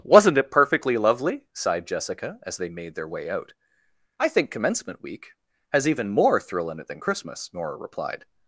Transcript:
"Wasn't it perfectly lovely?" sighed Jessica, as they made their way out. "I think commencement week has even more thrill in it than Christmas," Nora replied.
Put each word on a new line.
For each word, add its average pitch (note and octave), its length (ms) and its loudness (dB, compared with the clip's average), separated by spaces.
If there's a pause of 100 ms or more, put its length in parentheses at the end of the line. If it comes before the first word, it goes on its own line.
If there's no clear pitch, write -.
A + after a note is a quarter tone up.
"Wasn't F3 340 8
it C3+ 140 0
perfectly C#3 460 2
lovely?" B2 560 2
sighed F2 320 -2
Jessica, A2 580 -6
as F#2 140 -10
they F2+ 120 -6
made E2+ 260 -12
their D#2+ 120 -8
way D#2+ 220 -8
out. F2 240 -8 (680)
"I D#4+ 100 0
think F#3 220 0
commencement B2 500 -4
week - 260 -14 (440)
has C#3+ 160 0
even B2+ 220 -2
more G#2+ 300 2
thrill E2+ 300 -4
in D#2+ 100 -10
it D#2 80 -16
than D2 140 -12
Christmas," - 540 -8
Nora D#2+ 240 -8
replied. - 480 -10 (220)